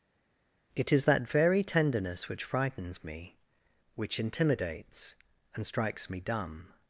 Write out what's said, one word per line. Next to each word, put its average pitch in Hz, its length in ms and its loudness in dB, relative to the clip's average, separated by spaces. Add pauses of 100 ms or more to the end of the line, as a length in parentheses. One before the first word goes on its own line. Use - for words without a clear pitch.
(720)
"It 135 200 2
is 135 100 6
that 131 240 4
very 180 380 4
tenderness 113 640 0
which - 160 -6
frightens 127 580 -4
me; 82 320 -10 (600)
which 110 260 -4
intimidates, 110 960 -2 (380)
and 110 140 -4
strikes - 420 -2
me 95 120 -6
dumb. 87 500 -4 (180)